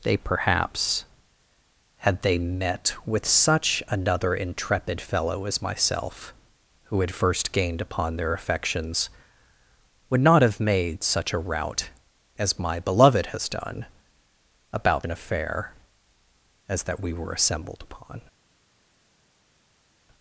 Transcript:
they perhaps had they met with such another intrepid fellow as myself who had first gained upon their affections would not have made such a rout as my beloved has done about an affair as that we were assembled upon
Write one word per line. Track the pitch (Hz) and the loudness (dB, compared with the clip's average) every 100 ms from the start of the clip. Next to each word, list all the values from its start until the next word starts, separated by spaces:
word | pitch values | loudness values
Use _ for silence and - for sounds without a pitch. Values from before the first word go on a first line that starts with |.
they | 110 104 | 0 -2
perhaps | - 90 - 87 85 - - - - _ _ _ _ _ _ _ _ _ | 0 -2 2 0 0 -4 -2 -4 -6 _ _ _ _ _ _ _ _ _
had | 101 92 | 0 2
they | 101 87 | 0 0
met | 87 90 92 92 - - | 0 -2 -2 -2 -4 -4
with | - 110 | -2 -2
such | - - - 156 - - - | 4 6 6 4 2 -2 -2
another | 101 92 87 90 | -2 0 0 0
intrepid | 92 90 87 - 95 - 87 | 0 -4 -6 -2 -2 -2 -6
fellow | - 90 82 90 | -2 -2 0 -2
as | 101 - | -4 -4
myself | 95 95 - 87 - - - - _ _ _ _ | -4 -2 0 0 -4 -8 -18 -20 _ _ _ _
who | _ 101 | _ -2
had | 90 | -2
first | - 92 90 - | 2 0 2 0
gained | 101 87 82 | 0 -2 -4
upon | 87 - 82 82 | -6 -2 -2 -2
their | 82 | -2
affections | 85 - 80 - 87 80 82 - - - _ _ _ _ _ _ _ _ | -2 -2 -4 -2 -4 -2 -2 -4 -8 -20 _ _ _ _ _ _ _ _
would | 127 | 4
not | 147 165 | 6 8
have | 120 - | 6 4
made | 107 98 87 78 | 0 2 0 0
such | - 87 - | 0 0 0
a | 90 | -4
rout | 85 78 76 - - - _ _ _ - | -2 -4 -4 -6 -8 -16 _ _ _ -4
as | 101 - | -2 0
my | 85 85 | -2 -2
beloved | 104 95 135 113 - | -2 6 8 8 -2
has | - - | -6 -6
done | - - - - - _ _ _ _ _ _ _ | -6 -8 -10 -12 -18 _ _ _ _ _ _ _
about | 110 - 76 | 0 2 2
an | 85 | -2
affair | 82 - 82 78 78 - - _ _ _ _ _ _ _ _ - | -8 -6 -4 -4 -6 -8 -16 _ _ _ _ _ _ _ _ -6
as | 95 | -4
that | - 85 | -4 -6
we | 92 | -6
were | 82 82 | -6 -6
assembled | - - 78 - - | 0 0 0 -6 -14
upon | - - - - - _ _ _ _ _ _ _ _ _ _ _ _ _ _ _ _ _ _ _ | -16 -18 -16 -16 -16 _ _ _ _ _ _ _ _ _ _ _ _ _ _ _ _ _ _ _